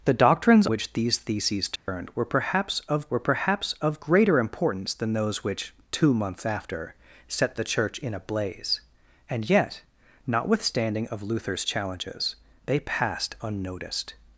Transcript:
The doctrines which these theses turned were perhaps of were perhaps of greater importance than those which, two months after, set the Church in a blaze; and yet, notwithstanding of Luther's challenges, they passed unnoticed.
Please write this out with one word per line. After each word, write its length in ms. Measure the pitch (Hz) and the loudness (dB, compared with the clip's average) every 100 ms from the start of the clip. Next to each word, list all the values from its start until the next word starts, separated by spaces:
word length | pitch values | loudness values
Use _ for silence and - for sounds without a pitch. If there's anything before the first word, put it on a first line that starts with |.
The 80 | - | 2
doctrines 520 | 127 123 160 - 226 190 | 6 6 6 8 8 6
which 240 | 110 - | 0 -2
these 260 | - 117 - | -2 0 -2
theses 500 | - 104 - 101 - | -2 -2 0 -2 -4
turned 420 | - - 90 85 | -6 -6 -6 -6
were 100 | - | -4
perhaps 560 | 117 135 - 185 196 - - | 0 0 0 -2 -2 -6 -2
of 200 | 151 - | -4 -2
were 100 | 123 | -2
perhaps 540 | - 135 - 202 - - | 0 0 0 -2 -4 -2
of 200 | 156 147 | -2 -2
greater 400 | - 180 214 147 | 2 6 6 4
importance 540 | 113 - 160 95 95 | 2 0 -2 -2 -6
than 200 | - 110 | -4 -2
those 300 | 110 107 101 | 0 0 -2
which, 300 | 104 95 - _ _ | -4 -4 -8 _ _
two 220 | - 156 | 2 4
months 320 | 117 101 92 113 | 4 -2 -4 -4
after, 500 | 104 - 85 82 - - - _ | -4 -6 -8 -10 -14 -20 -20 _
set 280 | - 131 - | -2 0 0
the 80 | |
Church 360 | 110 - 107 - | -2 0 0 -2
in 140 | 127 | -6
a 60 | 98 | -8
blaze; 640 | - 107 101 - - - _ _ _ _ - | -4 -2 -2 -6 -6 -6 _ _ _ _ -8
and 180 | 120 107 | -6 2
yet, 340 | 190 123 - _ _ _ _ - | 2 2 -8 _ _ _ _ -2
notwithstanding 840 | 117 - 220 - - 113 107 113 | -2 2 0 0 0 0 -2 -4
of 140 | 107 | -6
Luther's 420 | 101 113 - 92 | -4 -2 -2 -4
challenges, 720 | - 110 98 90 - - - - - _ - | -2 -4 -4 -6 -10 -6 -6 -6 -20 _ -2
they 140 | 143 | -2
passed 560 | - - 117 98 - - | -2 -2 -2 -2 -8 -6
unnoticed. 760 | 110 101 92 90 85 - - - - | -6 -4 -6 -8 -8 -8 -10 -16 -20